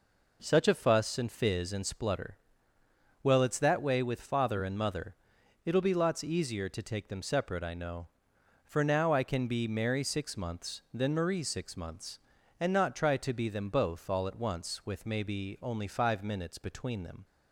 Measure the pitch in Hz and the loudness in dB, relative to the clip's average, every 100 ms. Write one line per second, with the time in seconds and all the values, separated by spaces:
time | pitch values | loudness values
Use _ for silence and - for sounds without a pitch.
0 | _ _ _ _ - 151 208 185 131 110 | _ _ _ _ 4 4 6 4 6 6
1 | 110 - 117 - 113 90 87 101 92 - | 4 -2 -4 0 2 2 0 -4 -4 -4
2 | 110 90 - - _ _ _ _ _ _ | -2 -2 -4 -14 _ _ _ _ _ _
3 | _ _ 135 131 127 - 143 175 143 127 | _ _ 4 6 4 4 4 4 2 2
4 | 120 117 - 139 127 104 95 98 110 92 | 2 -4 -2 0 2 0 0 0 0 0
5 | - - _ _ _ _ - 185 190 175 | -8 -14 _ _ _ _ 0 2 4 4
6 | 165 156 143 170 143 107 95 - - 107 | 2 0 -2 0 0 -2 -2 -4 -4 -6
7 | - 95 - 143 - 87 85 85 87 85 | -4 -8 0 0 0 -4 -4 -6 -6 -8
8 | 82 _ _ _ _ _ _ 151 147 151 | -10 _ _ _ _ _ _ 0 2 2
9 | 165 143 131 135 123 120 113 110 113 135 | 4 2 2 0 0 0 0 0 2 0
10 | 135 151 - - 87 87 - - _ 117 | 0 -4 -4 -6 -6 -6 -10 -12 _ -2
11 | 131 156 170 190 135 95 - - 82 80 | 0 2 0 -2 -2 -6 -6 -8 -8 -10
12 | - - _ _ _ _ 175 190 175 - | -14 -16 _ _ _ _ 0 2 2 2
13 | 156 135 - 117 113 104 101 139 95 82 | 2 2 0 -2 -2 -2 0 2 2 -2
14 | - 95 95 110 117 85 - - - 98 | -2 0 0 -2 -2 -2 -6 -8 -6 -6
15 | 113 110 104 101 95 - 127 113 101 - | -4 -4 -2 -4 -6 -6 -6 -4 -4 0
16 | 120 107 104 101 85 - 98 - 131 110 | 2 2 -2 -4 -6 -8 -10 -8 -6 -6
17 | 85 - 98 _ _ | -8 -12 -18 _ _